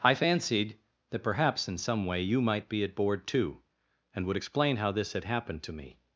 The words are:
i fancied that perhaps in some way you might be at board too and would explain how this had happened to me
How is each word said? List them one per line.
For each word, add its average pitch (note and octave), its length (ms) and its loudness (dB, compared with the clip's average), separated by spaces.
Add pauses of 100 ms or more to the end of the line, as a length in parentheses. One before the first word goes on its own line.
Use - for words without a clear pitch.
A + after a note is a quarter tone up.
i B2+ 120 6
fancied C3 640 2 (320)
that A2+ 120 -4
perhaps A#2+ 440 0
in F2+ 100 -4
some G#2+ 280 0
way F2+ 160 0
you G#2+ 200 0
might G#2+ 280 0
be G#2+ 140 -2
at F#2+ 120 -4
board G2+ 320 0
too G#2 360 -2 (500)
and F#2 120 -4
would F#2+ 120 0
explain C#3 420 0
how G#2 140 0
this G2+ 220 -2
had G2 120 -4
happened F#2+ 380 -4
to E2+ 100 -10
me C#2 260 -12 (160)